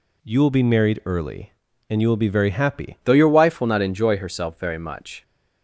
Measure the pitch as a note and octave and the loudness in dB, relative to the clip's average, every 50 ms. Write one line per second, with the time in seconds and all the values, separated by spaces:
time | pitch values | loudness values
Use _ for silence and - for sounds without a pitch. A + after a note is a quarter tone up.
0 | _ _ _ _ _ A2 A2 C3+ D3 D3 C3 C3+ B2 A#2+ A#2 A2 G#2+ G#2+ A2 - | _ _ _ _ _ -4 0 2 2 2 2 2 2 4 4 4 2 2 0 -2
1 | _ F#2 F2+ F2 D#2 C2 G1+ G1+ G2 _ _ _ _ _ _ _ _ _ A2 G#2+ | _ -4 -4 -4 -4 -6 -10 -12 -16 _ _ _ _ _ _ _ _ _ -2 0
2 | A2 A#2 A#2 G#2 A2+ G#2 F#2+ G#2+ G2+ G2+ F2+ A2+ C#3+ C#3+ - - C#2+ - - _ | 2 0 2 0 0 0 0 0 0 0 0 -2 -4 -4 -4 -8 -14 -14 -16 _
3 | _ - C3 C#3+ D#3 D#3 D3+ D#3 D#3+ E3 E3 - B2+ A2+ A2 G#2 G2 F#2+ F#2+ F#2+ | _ 2 4 4 4 6 6 4 4 4 0 -2 -4 -2 0 0 -2 -2 -2 -2
4 | A2+ A2+ G#2 F#2+ G2 F2+ - - F2 E2 E2 _ F#2 F2 E2 D#2+ E2 D#2 C#2+ - | 0 0 0 -2 -4 -10 -8 -8 -8 -8 -8 _ -8 -8 -6 -8 -10 -12 -12 -14
5 | _ - - - _ _ _ _ _ _ _ _ | _ -20 -20 -20 _ _ _ _ _ _ _ _